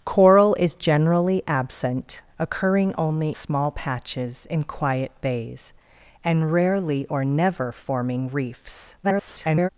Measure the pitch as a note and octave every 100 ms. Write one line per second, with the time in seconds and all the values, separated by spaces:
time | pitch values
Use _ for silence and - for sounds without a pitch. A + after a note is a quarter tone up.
0 | - - F#3+ G3 G#3 G3 F3 - - D3+
1 | D#3+ F3 F3+ F#3 - C#3 C3 - B2+ B2+
2 | - - _ - E3 - F#3+ G3 F#3+ -
3 | D#3+ D#3 D#3 - - C#3+ C#3+ - D3+ B2
4 | - C3+ B2 B2 - E3 - - C#3+ C3
5 | C3 - C3+ B2 A2+ B2 - - _ -
6 | - _ E3+ E3 D#3 E3+ F3+ G3 E3+ C#3
7 | - C#3+ C3+ C#3+ F#3 F3 B2 - - C3
8 | B2 B2 C3 C#3 B2+ A#2 - - - -
9 | G3 G3 - - D#3+ D#3+ F#3